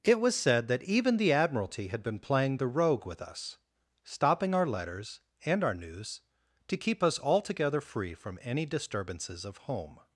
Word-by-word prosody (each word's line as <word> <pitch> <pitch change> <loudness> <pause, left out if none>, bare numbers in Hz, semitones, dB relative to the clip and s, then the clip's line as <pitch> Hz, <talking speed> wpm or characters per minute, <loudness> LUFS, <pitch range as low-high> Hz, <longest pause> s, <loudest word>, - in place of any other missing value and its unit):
It 230 +1 +6
was 245 0 +3
said 120 - +4
that 125 0 +1
even 240 +5 +3
the 205 -7 +4
Admiralty 120 - +1
had 110 +4 -6
been 110 0 -5
playing 135 +3 +1
the 130 -1 0
rogue 150 -2 +2
with 90 -3 -11
us, - - -10 0.4
stopping 190 -1 +2
our 185 0 +4
letters, 90 - -6 0.2
and - - +2
our - - +1
news, 85 +5 -10 0.5
to 190 - -1
keep 225 -2 -1
us 170 -2 +4
altogether 165 -7 +1
free 100 - -7
from 90 +2 -12
any 140 +7 -2
disturbances 95 - -6
of 100 - -11
home. - - -7
135 Hz, 175 wpm, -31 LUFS, -, 0.5 s, It